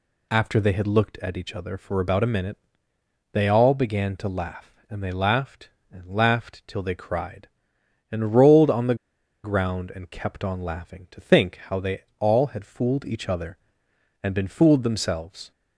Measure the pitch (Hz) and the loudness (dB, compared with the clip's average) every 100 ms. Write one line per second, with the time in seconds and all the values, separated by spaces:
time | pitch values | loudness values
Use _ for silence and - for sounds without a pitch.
0 | _ _ _ 113 110 117 104 95 104 107 | _ _ _ 0 2 2 2 0 2 2
1 | 104 - 92 90 90 92 90 95 - 95 | 0 -6 -8 -8 -10 -12 -10 -12 -4 -2
2 | 92 95 117 104 92 - _ _ _ _ | 0 0 0 -2 -6 -10 _ _ _ _
3 | _ _ _ 104 104 107 123 135 120 104 | _ _ _ -2 2 4 4 2 -2 -2
4 | 98 95 101 92 87 - _ _ _ 101 | -4 -4 -8 -6 -8 -12 _ _ _ -10
5 | 95 92 98 120 139 _ - _ _ 92 | -8 -2 0 0 -4 _ -20 _ _ -20
6 | 90 98 113 117 - - - 104 92 90 | -8 0 0 0 -6 -20 -10 -8 -6 -8
7 | - 85 90 92 - _ _ _ _ _ | -6 -6 -6 -14 -20 _ _ _ _ _
8 | _ 110 110 113 143 156 151 117 123 120 | _ -6 2 6 8 8 6 2 -2 -4
9 | _ _ _ _ 104 98 92 92 90 95 | _ _ _ _ -4 -2 -2 -4 -8 -14
10 | 87 - 110 - 98 92 87 82 85 - | -16 -10 -10 -6 -8 -6 -8 -10 -12 -20
11 | 87 - - 175 92 - - 95 95 95 | -20 -20 4 4 4 -8 -8 -6 -4 -6
12 | _ _ 107 117 143 104 - - 123 139 | _ _ 0 2 0 -4 -14 -4 -2 -2
13 | - 113 - 90 85 - _ _ _ _ | -6 -8 -6 -6 -8 -14 _ _ _ _
14 | _ _ 101 98 95 - 160 143 117 110 | _ _ -4 -4 -6 2 4 4 2 -4
15 | - 82 82 - - _ _ | -4 -6 -8 -18 -20 _ _